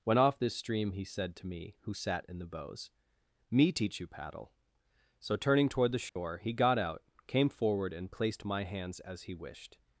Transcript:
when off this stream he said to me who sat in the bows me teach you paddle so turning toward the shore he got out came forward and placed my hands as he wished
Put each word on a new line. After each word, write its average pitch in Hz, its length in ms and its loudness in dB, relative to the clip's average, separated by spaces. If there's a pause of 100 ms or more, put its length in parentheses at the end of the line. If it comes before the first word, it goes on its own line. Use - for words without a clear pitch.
when 110 140 4
off 135 220 6
this 120 160 0
stream 107 380 -2
he 95 120 -4
said 92 320 -6
to - 100 -10
me 85 340 -10
who 107 120 -6
sat 90 340 -4
in 87 120 -8
the 85 80 -8
bows 78 420 -10 (600)
me 143 200 6
teach 107 280 -2
you 87 80 -8
paddle - 440 -12 (680)
so - 160 -2
turning 139 340 4
toward 123 220 2
the 127 140 -2
shore 87 340 -6
he 117 140 -4
got 123 260 4
out 85 240 -2 (240)
came 139 220 4
forward 101 440 0
and 90 180 -8
placed - 320 -2
my 101 200 -2
hands 92 380 -6
as 90 220 -12
he 92 120 -8
wished 80 420 -14 (240)